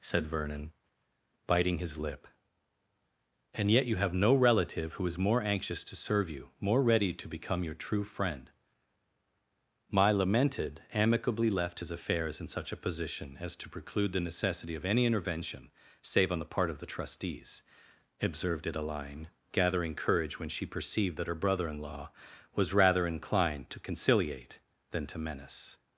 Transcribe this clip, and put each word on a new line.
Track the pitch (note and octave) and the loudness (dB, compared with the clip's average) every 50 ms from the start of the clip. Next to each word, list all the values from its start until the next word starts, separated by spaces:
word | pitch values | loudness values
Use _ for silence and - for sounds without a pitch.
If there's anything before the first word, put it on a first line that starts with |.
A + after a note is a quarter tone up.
said | - - - F2 D#2 | -6 0 0 0 0
Vernon, | D2 D#2 D#2 D2+ D2 D2 D2 D2 D#2 _ _ _ _ _ _ _ _ _ _ _ _ _ _ _ | 0 -2 -2 -2 -2 -4 -6 -8 -10 _ _ _ _ _ _ _ _ _ _ _ _ _ _ _
biting | - F2+ F2 F2 F2+ F2 | 2 2 4 4 2 2
his | D2+ F2 D#2+ D2 D2+ | 0 -2 -6 -4 -4
lip. | D#2 D2 C2+ - - - _ _ _ _ _ _ _ _ _ _ _ _ _ _ _ _ _ _ _ _ _ _ _ _ - | -4 -4 -6 -8 -14 -20 _ _ _ _ _ _ _ _ _ _ _ _ _ _ _ _ _ _ _ _ _ _ _ _ -4
"And | - G#2 G2+ | 0 2 4
yet | G#2+ B2 - | 4 4 4
you | B2+ A2 | 2 2
have | F2+ G2 F#2 F2 | 2 2 2 2
no | F#2 G2 A2+ C3+ | 4 4 6 6
relative | C3+ B2 A#2+ A#2 G#2 F2 - - F2 D#2+ D#2+ - | 6 6 6 6 4 2 0 -2 -4 -4 -4 -4
who | - F#2 | -2 -2
is | F2+ D2+ | -2 0
more | F2 F#2+ G2+ A#2 B2 | 2 2 2 2 2
anxious | G#2+ G#2 G2+ F#2+ - - - - - | 2 0 -2 -2 -2 -6 -8 -8 -8
to | - - | -10 -10
serve | - - - G#2+ G#2 G2 D#2+ | -10 -2 0 2 2 2 0
you, | D2+ C2+ C2 - _ _ | -4 -10 -10 -14 _ _
more | G2+ G2 A2 C3+ | 0 2 2 4
ready | C3+ A#2 A2+ A2 G#2 F#2 E2+ | 4 4 4 4 2 0 -2
to | - - | -4 -8
become | E2 E2+ E2 - - F#2+ F2+ F2 | -10 -10 -10 -2 -2 0 0 0
your | D#2+ D2 | -4 -4
true | - - - G#2+ G#2 G2+ | -6 -4 -2 -2 -2 -2
friend," | - - - G2 F2+ D2+ C2 B1+ - _ _ _ _ _ _ _ _ _ _ _ _ _ _ _ _ _ _ _ _ _ _ _ _ _ _ _ _ | -4 -4 -2 -2 -2 -2 -4 -10 -18 _ _ _ _ _ _ _ _ _ _ _ _ _ _ _ _ _ _ _ _ _ _ _ _ _ _ _ _
"My | G2 G2 G2 G#2 | 4 6 6 6
lamented | G#2+ G2 F#2+ F#2 G#2 A#2 C#3 C#3 - - D#2+ D2 D2 - - - - | 6 4 4 4 4 4 4 2 0 -2 -4 -4 -4 -10 -16 -4 0
amicably | G#2+ G#2+ A2+ A#2 A2+ - B2+ A2 A2 A#2 A2+ | 2 4 4 4 2 2 0 0 2 0 2
left | G2+ F2+ F2 F2 - - | 2 2 0 -2 -4 -6
his | E2+ D#2+ | -6 -6
affairs | E2+ D#2+ - - F#2 E2+ D#2+ D#2+ D2+ - | -6 -6 -2 -2 0 0 0 -2 -4 -6
in | E2 | -8
such | D#2 - F2 D#2+ - | -6 -6 -6 -6 -6
a | - | -8
position | - - F#2 E2 E2 E2 D#2 - - D#2+ C#2+ C#2 C#2+ | -4 -4 -4 -2 -2 -4 -4 -4 -8 -8 -10 -8 -8
as | F2 F2 - | -8 -8 -8
to | - - D#2 | -8 -12 -10
preclude | - E2 D#2+ - - G#2 G2+ G2 F2+ | -10 -12 -12 -4 -2 0 0 0 0
the | F#2+ | -2
necessity | F2 E2+ D#2+ - - G2 F2 - - E2 D#2+ | -2 -2 -2 -2 -2 -2 -2 -2 -6 -6 -6
of | D#2 D2+ | -4 0
any | F#2 G#2+ B2 B2 | 0 2 4 4
intervention | A#2+ A2+ G#2 F2 F#2 E2 E2+ E2 - - C2 B1+ - _ _ _ - - _ | 4 2 0 0 -2 -4 -4 -4 -6 -8 -10 -14 -20 _ _ _ -20 -20 _
save | - - - G2+ F#2+ E2+ | -14 2 4 4 4 4
on | F2+ E2 | 2 -2
the | D#2+ - - | -2 -2 0
part | G2+ F2+ E2 | 0 0 0
of | D#2 C#2+ | 0 -6
the | F2 | -8
trustees," | D#2+ - - D#2 - - - G#2+ F2+ D2+ - - - - - _ _ - - - - _ _ _ _ _ _ | -8 -6 -6 -6 -6 -6 -6 -6 -6 -6 -8 -12 -14 -14 -14 _ _ -20 -20 -20 -20 _ _ _ _ _ _
observed | - F#2 E2+ - - F2+ E2+ D#2+ - | -4 -4 -2 -2 -2 -2 -2 -2 -4
Adeline, | F2 D2+ D#2+ D2+ D#2 D2+ D2 C#2+ C#2+ C#2+ D2 D#2+ D#2+ _ _ _ _ | -4 -4 -4 -4 -4 -4 -6 -6 -8 -10 -12 -12 -14 _ _ _ _
gathering | - G2 F2+ F2+ F2 F2+ E2+ E2 D#2 | 0 2 2 4 4 2 0 -2 -4
courage | - - - G2 E2+ D#2+ D2+ - - | -2 0 2 2 2 2 -2 -6 -8
when | E2 D#2 | -6 -6
she | - - - | -4 -6 -6
perceived | F2 - F2 - - - A2 G#2 F2+ D#2+ | -4 -4 -6 -6 -2 0 0 0 0 -2
that | E2+ E2+ | -4 -4
her | E2 E2+ | -4 -2
brother | D#2+ F#2 G2 F#2+ F2 E2+ | 0 0 0 2 2 0
in | D#2+ D2+ D2 | -2 -4 -6
law | D2 D2 D2 D2 D2 - _ - - - - - - _ _ | -8 -8 -8 -10 -10 -12 _ -20 -20 -20 -20 -20 -20 _ _
was | - G2 E2+ F#2+ | 0 0 4 6
rather | G2+ F#2+ F#2 F2 F2+ F2 | 6 8 8 6 6 2
inclined | E2+ E2 D#2+ - - A2 G2 F2 D#2+ D2+ C#2+ C#2 - | 2 -2 -4 -2 0 2 2 4 2 0 -4 -8 -10
to | - - | -14 -12
conciliate | - - D#2+ - - - B2 G#2+ F2 D2+ C#2 B1+ - - - - _ _ _ _ _ _ | -6 -6 -6 0 4 4 6 6 4 0 -4 -8 -10 -18 -20 -20 _ _ _ _ _ _
than | - E2+ D2+ | -4 -4 -4
to | C#2+ - D#2+ | -4 -6 -6
menace. | D#2+ D#2+ D2+ C#2 C#2 - - - - - - _ _ _ _ | -6 -6 -6 -8 -10 -10 -10 -10 -10 -12 -14 _ _ _ _